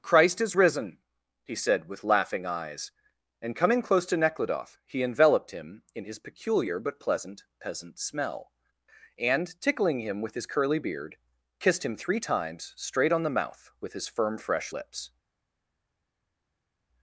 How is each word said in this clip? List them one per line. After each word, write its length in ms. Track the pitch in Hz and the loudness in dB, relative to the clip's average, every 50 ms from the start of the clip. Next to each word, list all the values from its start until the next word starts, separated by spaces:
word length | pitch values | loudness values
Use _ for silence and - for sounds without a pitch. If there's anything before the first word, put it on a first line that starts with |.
"Christ 400 | - - 175 160 165 185 180 - | 2 8 8 8 8 8 4 0
is 160 | 226 202 170 | -2 0 4
risen," 440 | 180 190 170 135 143 117 92 78 _ _ _ _ _ _ _ _ _ | 6 6 6 6 2 -6 -8 -12 _ _ _ _ _ _ _ _ _
he 140 | _ - 117 | _ -10 -10
said, 320 | - - 120 104 90 82 82 | -4 2 2 2 2 2 -8
with 160 | 98 - - | -14 -6 2
laughing 420 | 107 107 101 90 - 104 95 90 | 4 4 4 4 0 -4 -6 -4
eyes, 460 | 90 87 85 80 76 73 71 - - _ _ _ _ _ _ _ _ _ _ | -4 -4 -4 -6 -8 -10 -12 -14 -14 _ _ _ _ _ _ _ _ _ _
and 140 | - 117 117 | -8 -8 0
coming 260 | - 165 196 240 247 | 2 2 4 4 2
close 240 | 233 - 196 180 175 | 2 2 2 2 2
to 100 | - 180 | 0 0
Nekhludoff 640 | 165 160 156 156 - 117 92 80 67 60 - - _ _ | 2 2 2 2 0 -2 -2 -2 -4 -4 -12 -20 _ _
he 180 | _ - 131 | _ -4 -4
enveloped 480 | 127 123 117 123 156 156 131 101 - - | -2 -2 4 6 6 6 6 4 0 -4
him 320 | - 85 78 78 98 117 _ _ | -12 -12 -12 -12 -16 -18 _ _
in 120 | _ 120 95 | _ -12 -12
his 160 | 101 107 - | -10 -14 -14
peculiar 580 | - - _ - - 214 226 190 123 92 85 92 | -14 -20 _ -10 -6 -2 0 0 0 0 -4 -4
but 220 | 117 143 - _ | -4 -6 -8 _
pleasant 440 | - 117 92 82 - 92 101 - - _ _ _ | -2 -2 -2 -2 -4 -10 -16 -18 -20 _ _ _
peasant 400 | - 101 85 - 87 85 80 - | -10 -10 -10 -10 -12 -14 -12 -10
smell, 540 | - - - 147 139 110 67 55 - _ _ _ _ _ _ _ _ _ - - - - _ - | -10 -8 -6 -6 -6 -6 -6 -10 -12 _ _ _ _ _ _ _ _ _ -20 -20 -20 -20 _ -4
and, 420 | 120 123 131 151 180 180 - _ | 0 0 0 0 0 -6 -8 _
tickling 380 | - 277 294 269 208 175 143 123 | 0 0 0 2 0 0 0 0
him 220 | 110 107 98 104 | -4 -4 -4 -4
with 140 | 107 110 - | -6 -6 -6
his 120 | 123 113 | -8 -8
curly 320 | - - 151 139 139 151 160 | -4 -2 0 0 2 0 -2
beard, 380 | 139 104 78 71 73 82 - _ _ _ _ _ _ _ _ _ | -2 -4 -6 -6 -10 -12 -16 _ _ _ _ _ _ _ _ _
kissed 260 | - 190 170 - - | 2 2 2 2 -4
him 120 | 127 110 | -6 -6
three 240 | - - - 196 233 | -4 -4 -2 -2 -2
times 520 | - - 131 98 85 80 82 85 - - - | 0 -2 -2 -2 -2 -4 -8 -10 -14 -16 -14
straight 340 | - - - - 131 135 160 | -12 -12 -4 0 2 2 2
on 120 | 170 165 | 2 2
the 80 | 165 151 | 0 0
mouth 400 | 131 104 78 - - - - - _ _ | 0 0 -2 -2 -8 -16 -20 -20 _ _
with 120 | - 92 | -12 -10
his 140 | - 98 - | -8 -8 -10
firm, 320 | - _ - 110 107 110 110 | -6 _ 0 0 0 0 -4
fresh 340 | - - 87 78 - - | -2 -2 -2 -2 -2 -4
lips. 440 | 78 69 - _ - - - - _ _ _ _ _ _ _ _ _ _ _ _ _ _ _ _ _ _ _ _ _ _ _ _ _ _ _ _ _ _ _ _ _ _ _ _ _ _ | -8 -8 -10 _ -12 -14 -14 -14 _ _ _ _ _ _ _ _ _ _ _ _ _ _ _ _ _ _ _ _ _ _ _ _ _ _ _ _ _ _ _ _ _ _ _ _ _ _